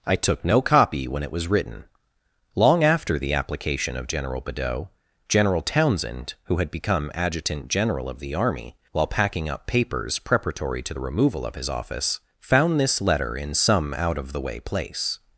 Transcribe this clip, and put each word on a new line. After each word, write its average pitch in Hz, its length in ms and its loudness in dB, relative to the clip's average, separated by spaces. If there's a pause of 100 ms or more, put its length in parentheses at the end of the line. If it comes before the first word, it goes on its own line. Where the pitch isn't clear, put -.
I 92 100 4
took - 280 0
no 101 180 6
copy 117 460 4
when 71 160 -4
it - 80 -6
was 85 160 -4
written. 80 380 0 (680)
Long 156 280 6
after 151 360 2
the 69 140 -2
application 71 640 -2
of 64 120 -6
General 65 340 -4
Badeau, 64 480 -4 (400)
General 101 320 4
Townsend, 82 720 -2 (120)
who 85 120 0
had 85 140 -2
become 80 420 -2
Adjutant 82 540 -4
General 87 420 -2
of 65 100 -10
the 71 160 -6
Army, 76 400 -2 (160)
while 78 160 2
packing 90 400 0
up - 200 -8
papers 64 520 0
preparatory 67 640 -2
to - 120 -8
the 71 100 -6
removal 73 440 0
of 58 120 -6
his 65 120 -6
office, 62 520 -4 (200)
found 151 400 2
this 135 200 2
letter 69 340 2
in 73 180 -6
some 78 400 2
out 85 240 -2
of 69 160 -6
the 71 80 -2
way 60 200 -6
place. - 580 -4 (180)